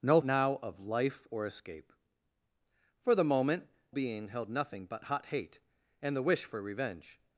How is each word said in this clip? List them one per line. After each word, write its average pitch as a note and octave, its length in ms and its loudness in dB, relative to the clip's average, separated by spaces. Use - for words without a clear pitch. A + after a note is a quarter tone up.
No D3 200 8
now C3+ 380 2
of F#2+ 160 -10
life A#2 540 -2
or G#2+ 140 -4
escape. E2+ 460 -12
For A#3+ 160 4
the F#3 80 4
moment, C#3+ 420 2
Being A2+ 400 -4
held A#2 180 -6
nothing A2+ 380 -6
but A2 180 -10
hot C#3+ 220 -4
hate, - 340 -6
and C#3+ 160 -2
the C3+ 60 -2
wish E3 240 0
for G#2+ 160 -8
revenge. G2+ 580 -8